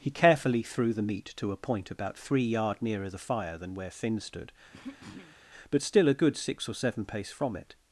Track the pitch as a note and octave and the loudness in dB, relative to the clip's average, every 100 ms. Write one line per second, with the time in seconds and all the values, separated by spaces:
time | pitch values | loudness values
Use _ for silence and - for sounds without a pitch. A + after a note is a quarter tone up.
0 | C#3+ - E3+ D3+ C3 A#2+ A2+ - A#2 A2 | -6 6 8 8 4 0 0 0 2 2
1 | G#2 G2+ - - G#2+ G2 - A2 F#2 F#2 | -2 -2 -8 -6 -4 -4 -2 -2 -4 -6
2 | G2 - - C3+ A#2 A2+ A2 G2+ A2+ G#2 | -6 -6 0 2 2 2 0 0 -2 -2
3 | G2 F#2+ - A#2 F2 E2 F2+ F#2+ F#2 - | -4 -8 -4 -4 -4 -8 -8 -8 -10 -4
4 | A#2 A2 - - - - - - C4 C#4 | -2 -2 -4 -12 -14 -18 -20 -18 -16 -16
5 | G3+ - - - - - - C#3+ - G#3+ | -18 -18 -20 -20 -20 -20 -2 -2 4 6
6 | D#3 C#3 D#3 - - C#3 - G#2+ B2+ A2+ | 6 4 2 2 -8 -8 -8 -4 -4 -4
7 | G2 A2 G2 - C#3 F#2 - - _ | -6 -6 -8 -6 -6 -6 -12 -20 _